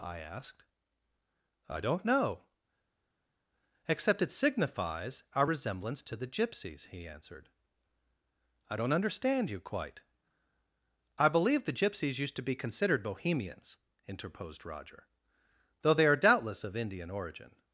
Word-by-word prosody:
I 85 -1 -9
asked. 80 -1 -13 1.1
"I - - -6
don't 160 - -1
know, 255 +4 +1 1.4
except - - +2
it - - +1
signifies 130 - -1
our 140 +1 +4
resemblance 130 - -3
to 115 - -7
the 125 +3 -7
gypsies," 125 - -4
he 85 -3 -13
answered. 75 -1 -17 1.2
"I 105 - -4
don't 120 +6 0
understand 225 - +1
you 95 - -7
quite." - - -9 1.1
"I - - +7
believe 230 - +3
the - - -3
gypsies 160 -10 0
used 140 0 -3
to 130 - -7
be 135 - 0
considered 130 - 0
Bohemians," 110 - -4 0.3
interposed - - -11
Roger, - - -13 0.7
"though 155 +1 +6
they 160 -1 +6
are 145 0 +8
doubtless 110 -7 +5
of 105 +1 -8
Indian 95 -7 -6
origin. 95 -6 -10
130 Hz, 130 wpm, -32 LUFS, -, 1.4 s, are